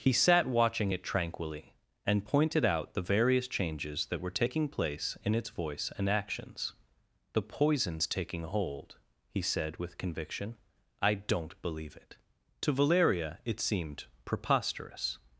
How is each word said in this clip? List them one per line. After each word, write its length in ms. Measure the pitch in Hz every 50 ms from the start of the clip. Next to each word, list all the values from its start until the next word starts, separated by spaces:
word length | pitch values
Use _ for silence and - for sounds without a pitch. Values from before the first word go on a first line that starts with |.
| -
He 60 | 135 120
sat 340 | - - - 175 175 160
watching 420 | 131 123 117 117 113 - - 107
it 160 | 98 92 92 -
tranquilly, 720 | - - 95 85 82 - - 82 78 76 73 - - _ _ _ _ _ _ _
and 200 | - 104 104 98
pointed 400 | - - 143 156 156 - 156 123
out 300 | 101 85 82 - - _
the 80 | 101
various 460 | 90 - 98 107 117 127 127 127 123 -
changes 580 | - - 92 82 78 73 - 76 73 73 -
that 140 | - 87 78
were 240 | 85 90 - -
taking 260 | 120 - - 156 156 139
place 480 | - - 87 76 73 76 - - - - -
in 100 | 107 107
its 140 | 117 - -
voice 420 | - - 85 76 73 - - - -
and 140 | - 98 98
actions. 640 | 104 107 98 - - - - - - - - - - _ _ _ _ _ _ _ _ _ _ _
"The 80 | - 113
poison's 680 | 101 - - - 147 156 151 131 - 90 82 80 -
taking 360 | - - 101 87 - - 85
hold," 560 | 82 80 95 107 92 76 71 71 - - - _ _ _ _ _ _ _
he 100 | _ 95
said 380 | 87 - - 90 78 78 - -
with 180 | 87 85 -
conviction. 600 | - - 92 80 82 78 - - - 101 110 120 _ _ _ _ _ _ _ _ _
"I 140 | 101 104 107
don't 440 | 98 98 - 104 87 80 78 - _
believe 340 | - 87 80 78 80 76 -
it." 220 | - - _ - _ _ _ _ _ _ _ _ _
To 120 | - -
Valeria 680 | 135 127 143 143 170 185 175 139 98 87 80 76 85 - _
it 120 | 120 107 -
seemed 460 | - - 113 92 82 76 73 - - - - _ _
preposterous 920 | - - 104 - - 143 123 - - - - - - - - - - - - _ - _